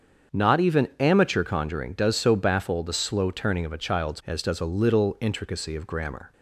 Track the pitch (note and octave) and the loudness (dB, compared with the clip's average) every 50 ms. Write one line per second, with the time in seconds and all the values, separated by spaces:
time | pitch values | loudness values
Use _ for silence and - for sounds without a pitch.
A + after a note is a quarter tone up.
0 | _ _ _ _ _ _ - G2 G#2 G#2 C3 D#3+ F#3 F3+ D#3 D3+ B2 - - - | _ _ _ _ _ _ -2 2 4 4 4 4 4 4 4 2 2 0 -2 0
1 | C3+ D3+ F3+ G3 F#3 - - G2 E2+ - F#2+ D#2 D2+ D2+ E2 D2+ C2 C2 F#2 - | 2 4 6 4 4 4 2 -2 -2 0 -2 -2 -2 -2 -4 -6 -6 -8 -4 0
2 | G#2+ A2 G#2+ - - B2 A2+ G2 F#2 G2+ F#2 G2 - - F2+ E2+ E2 E2+ E2+ - | 0 0 0 2 4 4 4 4 4 2 2 0 0 -2 -4 -4 -4 -4 -4 -6
3 | - - A2 G2+ F#2+ F#2 - - - G#2+ F#2+ F2 E2+ D#2 D2+ D#2 - - G2 F2 | -4 -2 -2 0 0 -2 -2 -2 -2 -2 0 0 -2 -4 -6 -8 -4 -2 -2 -2
4 | E2 D#2 D#2 - _ - E2+ E2 - - E2+ - F2 E2 F2 G2 A2+ A#2 A2 A2 | -2 -2 -6 -8 _ -8 -8 -4 -4 -4 -4 -2 -4 -4 0 2 2 4 4 4
5 | G#2 G2+ - _ A#2 A2 G#2 - G2+ - F2+ E2+ - D#2+ D#2 D#2 - - E2+ D#2+ | 4 2 0 _ -4 -4 -4 -4 -8 -8 -8 -8 -6 -8 -8 -8 -8 -6 -6 -6
6 | D#2+ D2 C2 - - - _ _ | -6 -6 -8 -12 -16 -20 _ _